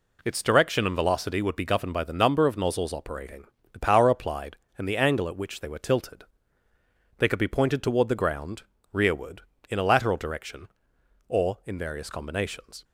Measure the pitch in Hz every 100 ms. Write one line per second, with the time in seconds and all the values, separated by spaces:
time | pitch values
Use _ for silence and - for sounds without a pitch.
0 | _ _ 120 - - 117 165 - 101 87
1 | 82 90 - 92 101 - 87 101 95 85
2 | 82 85 117 143 151 101 90 92 82 76
3 | - 69 67 71 - _ _ - - 107
4 | 123 123 - 73 71 - _ - 95 107
5 | 139 135 87 92 98 - 92 76 - 127
6 | - - - _ _ _ _ _ _ _
7 | _ _ 143 107 101 - 135 139 - 120
8 | 113 113 90 73 78 110 _ _ _ 98
9 | 101 76 65 - _ _ _ 101 95 127
10 | 117 87 78 78 - 69 101 _ _ _
11 | _ _ _ 113 90 101 - 92 82 76
12 | 76 - 73 90 98 - _ - _